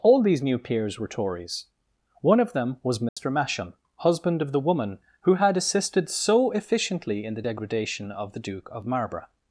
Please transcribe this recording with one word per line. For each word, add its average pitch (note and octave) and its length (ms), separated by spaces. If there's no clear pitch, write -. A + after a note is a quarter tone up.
All B3 200
these F3+ 180
new C3 160
peers A2 400
were A2 100
Tories: F2+ 600
one G3+ 180
of A#3+ 140
them B2+ 280
was A#2+ 200
Mister A#2 280
Masham, C3 440
husband E3 460
of C#3 120
the C#3+ 60
woman C3+ 380
who F#3 100
had F#3+ 240
assisted F#3+ 500
so A#3 440
efficiently E3+ 760
in A2 80
the A2 80
degradation G#2+ 720
of G2+ 220
the A2+ 120
Duke G2 260
of G#2+ 140
Marlborough. G#2+ 400